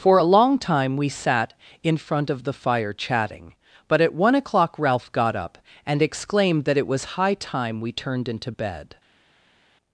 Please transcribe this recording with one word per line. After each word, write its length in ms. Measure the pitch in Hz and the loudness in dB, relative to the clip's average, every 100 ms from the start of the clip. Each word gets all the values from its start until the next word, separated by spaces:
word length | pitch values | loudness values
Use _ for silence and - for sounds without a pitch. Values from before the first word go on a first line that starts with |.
"For 160 | 190 190 | 6 6
a 60 | |
long 340 | 165 196 254 277 | 6 6 6 2
time 400 | - 147 131 135 | 0 0 0 -2
we 120 | 143 | -4
sat 440 | - 156 123 117 _ - - | -2 0 0 -2 _ -20 -6
in 120 | 165 | -2
front 360 | 160 - 147 147 | -2 -2 -4 -2
of 120 | 131 | -4
the 140 | 131 - | -6 -6
fire 340 | 131 120 104 | -2 -2 -2
chatting, 600 | 104 - 123 107 80 85 _ _ _ _ | -8 -2 -2 -2 -8 -20 _ _ _ _
but 140 | 156 | 2
at 140 | 165 | 2
one 180 | 151 208 | 2 2
o'clock 460 | 277 - 196 170 - | 2 2 0 0 0
Ralph 320 | 147 127 - | 0 0 -2
got 240 | 135 117 | -2 -2
up, 240 | 110 87 - _ - | -2 -8 -14 _ -14
and 160 | - 147 | -6 0
exclaimed 640 | 151 - - 202 190 160 | 0 -2 -2 0 2 0
that 120 | 143 143 | 0 0
it 100 | 107 | 0
was 340 | 135 - - | -4 -4 -2
high 140 | 196 | -2
time 460 | 202 - 139 117 110 | -2 -6 -6 -4 -6
we 100 | 113 | -8
turned 360 | - 143 127 120 | -8 -6 -6 -4
into 240 | 110 - | -6 -8
bed. 460 | 110 107 82 - - _ _ _ _ _ _ _ _ _ | -6 -8 -8 -16 -20 _ _ _ _ _ _ _ _ _